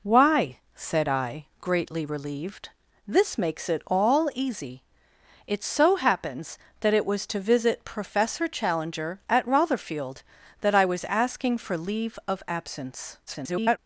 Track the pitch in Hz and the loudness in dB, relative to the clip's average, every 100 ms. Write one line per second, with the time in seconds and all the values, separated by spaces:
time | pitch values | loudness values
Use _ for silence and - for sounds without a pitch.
0 | 202 233 294 302 143 123 _ - - 160 | 6 6 6 4 0 -6 _ -12 -2 0
1 | 147 135 127 151 - _ 180 180 - 165 | 2 0 -2 -8 -14 _ -2 0 0 -4
2 | 147 147 147 143 175 - - _ _ _ | -4 -4 -4 -6 -8 -10 -20 _ _ _
3 | - 277 415 - 170 160 - 160 - 185 | 0 2 2 0 -2 -2 -2 -2 0 2
4 | 214 285 320 - 269 226 127 127 _ _ | 4 2 0 -2 -4 -4 -10 -12 _ _
5 | _ _ _ _ - 208 - - 320 370 | _ _ _ _ -8 -6 -4 4 4 6
6 | 269 190 156 127 160 - - _ 214 214 | 2 0 -4 -8 -10 -14 -20 _ 2 2
7 | - 202 - 202 190 240 226 - - - | 2 -4 -4 -4 2 4 4 -2 -8 -10
8 | 196 208 220 - 320 - 202 165 160 160 | -2 0 0 0 -4 0 0 0 -2 -4
9 | 160 190 - 240 226 269 330 254 - 151 | -6 -6 0 0 4 2 2 0 -2 -6
10 | 131 131 _ - - _ 208 202 185 180 | -6 -10 _ -20 -20 _ 4 4 4 0
11 | - 208 247 - 254 240 - 170 175 214 | -2 0 0 0 -2 -2 -2 -4 -2 -4
12 | 226 - - 190 - 170 - - 131 - | -4 -6 -4 -4 -4 -6 -6 -8 -8 -10
13 | - - - - 135 180 226 240 | -14 -14 -14 -10 -4 0 2 2